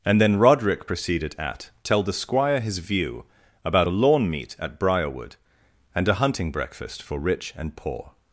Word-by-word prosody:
And 100 +1 +5
then 105 -2 +5
Roderick 115 -3 +5
proceeded 85 -3 -3
at - - -7
tell 105 -1 +2
the 100 0 -3
Squire 135 +6 +1
his 105 -5 -4
view 95 +2 -3 0.4
about 90 - +4
a - - 0
lawn 130 - +4
meet 75 -4 -7
at - - -8
Briarwood, 85 -10 -1 0.6
and 90 +2 0
a 105 - +4
hunting 110 - 0
breakfast - - -7
for 75 - -7
rich 90 +6 -3
and 80 -1 -9
poor. - - -9
95 Hz, 175 wpm, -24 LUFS, 85-110 Hz, 0.6 s, And